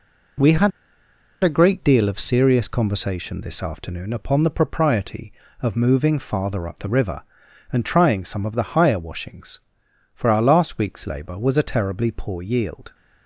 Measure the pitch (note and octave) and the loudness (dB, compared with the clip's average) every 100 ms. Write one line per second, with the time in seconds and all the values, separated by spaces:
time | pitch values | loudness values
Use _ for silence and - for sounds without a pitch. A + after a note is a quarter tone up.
0 | _ _ _ - C#3+ D#3+ G3+ - _ _ | _ _ _ 2 4 4 2 0 _ _
1 | _ _ _ _ F3+ D3 F3 F#3+ - B2+ | _ _ _ _ 0 4 4 4 4 4
2 | G#2 G2 - B2 C3+ B2 - - G#2+ G2+ | 2 -2 0 2 4 4 0 -2 0 0
3 | - F#2 - F2 E2 - F2 E2 - F2 | -2 -6 -6 -8 -6 -6 -6 -8 -10 -8
4 | F2+ A#2 - C#3+ D#3+ - D#3 - D#3+ A2 | -6 -8 0 2 2 0 -2 2 0 0
5 | - - - - - - B2 G2+ A#2+ C3 | -2 -12 -14 -20 -20 -6 -4 0 2 4
6 | D3+ D3+ - G2 G2 F#2+ E2+ - G2 B2 | 2 -2 -2 -4 -2 -4 -6 -8 -2 -2
7 | G2+ - - _ _ _ - B2 A2 F3 | -2 -6 -14 _ _ _ -4 -4 2 4
8 | E3+ G2 F#2 A2 G#2+ A2+ A2 D#3+ E3 G2 | 4 2 -4 -4 -4 -4 -2 2 2 0
9 | D#2+ - - E2 - - _ _ _ _ | -6 -10 -12 -12 -12 -12 _ _ _ _
10 | _ _ A#2+ G#2+ A#2+ E3 E3 - G#2 - | _ _ 0 2 4 4 2 -2 -4 -4
11 | - C#2+ E2+ F2+ B2+ C3+ - A#2+ G2 G2 | -8 -8 -10 -4 0 0 0 -2 -2 -2
12 | A#2 - - F2+ F#2 B2 G2 - - _ | -4 -4 -6 -6 -4 -2 -2 -8 -18 _
13 | _ _ | _ _